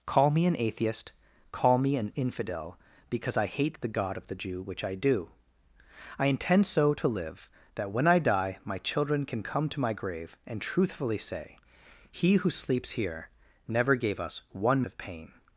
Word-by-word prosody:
Call 140 +2 +5
me 165 +3 +3
an 175 -1 +3
atheist; 110 -1 -2 0.4
call 125 0 +5
me 135 +2 +2
an 105 -6 -3
infidel 130 -4 -5 0.3
because - - -3
I - - +3
hate 150 +2 -2
the 120 - -2
God 95 -4 -3
of - - -12
the 95 - -7
Jew 90 0 -6
which 95 -1 -8
I 95 - -3
do. 95 -3 +1 0.9
I 135 - +1
intend 180 +9 +4
so 150 -6 +4
to 150 - 0
live 95 - -5 0.3
that 100 - -4
when 125 +9 +1
I 175 +1 +8
die 95 - +1
my 100 -2 -5
children 145 +8 0
can 115 -6 -6
come 150 +8 -1
to 145 - -6
my 120 -4 +1
grave 85 -5 -8
and 115 -5 -8
truthfully 135 - 0
say: - - -5 0.5
"He 190 +3 +4
who 180 -1 +1
sleeps 130 -4 -1
here - - -5 0.4
never 125 +4 +4
gave 110 -6 -2
us - - 0
one 120 +7 +2
of - - -13
pain." 80 -5 -11
125 Hz, 185 wpm, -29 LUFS, 100-145 Hz, 0.9 s, I